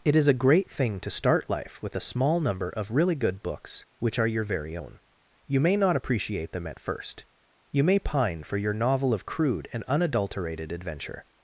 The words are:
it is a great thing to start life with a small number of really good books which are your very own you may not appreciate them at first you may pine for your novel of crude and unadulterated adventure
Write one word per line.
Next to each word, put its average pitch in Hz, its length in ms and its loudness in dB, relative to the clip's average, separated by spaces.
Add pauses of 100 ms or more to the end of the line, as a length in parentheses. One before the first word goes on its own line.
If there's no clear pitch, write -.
it 147 120 4
is 147 120 6
a 139 60 6
great 131 380 4
thing 113 300 -2
to 104 100 -6
start - 360 2
life - 360 -4
with 104 120 -6
a 92 60 0
small 143 380 0
number 95 300 -2
of 104 200 -6
really 160 240 2
good 107 300 -2
books - 420 -8 (120)
which 120 200 0
are 113 100 2
your 110 180 -2
very 82 320 -4
own 69 240 -10 (480)
you 135 120 2
may 170 160 4
not 190 220 2
appreciate 107 560 -2
them 85 160 -6
at 73 140 -10
first - 440 -8 (460)
you 143 140 2
may 196 160 4
pine 92 420 0
for 101 140 -4
your 104 160 0
novel 127 400 2
of 98 120 -2
crude 120 480 0
and 117 140 -6
unadulterated 98 840 0
adventure 85 540 -8 (160)